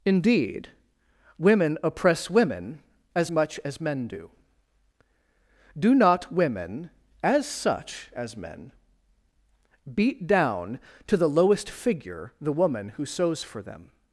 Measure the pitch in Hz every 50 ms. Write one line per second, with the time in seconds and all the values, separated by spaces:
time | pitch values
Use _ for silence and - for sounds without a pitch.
0 | _ 196 190 185 160 220 240 185 120 78 - - - - _ _ _ _ _ _
1 | _ _ _ _ _ _ _ - 156 196 220 208 170 151 151 160 - 160 - -
2 | - 180 165 - - - 175 226 233 151 101 90 87 107 156 147 _ _ _ _
3 | _ _ _ 175 170 165 170 156 156 151 - - - 143 135 - 160 151 147 135
4 | 120 107 95 82 82 82 _ _ _ _ _ _ _ _ _ _ _ _ _ _
5 | _ _ _ _ _ _ _ _ _ _ _ _ _ _ _ 147 147 226 269 269
6 | 220 180 175 - - - 165 180 175 143 113 92 87 85 101 139 175 160 _ _
7 | _ _ _ _ - 175 254 294 269 - - - - 220 117 - - - - -
8 | - - - - 120 113 110 110 85 - - 85 82 135 _ _ _ _ _ _
9 | _ _ _ _ _ _ _ _ _ _ _ _ _ _ _ _ _ 139 120 202
10 | 208 262 - - 175 156 208 185 156 127 104 90 87 95 123 - - - - -
11 | - - 220 170 165 156 143 160 180 196 208 196 - - - - - 247 208 143
12 | - 92 87 80 80 113 _ _ 147 151 139 156 185 175 127 107 101 101 - -
13 | 147 - - - 180 170 160 - - - - 113 90 101 - 80 85 - _ _
14 | _ _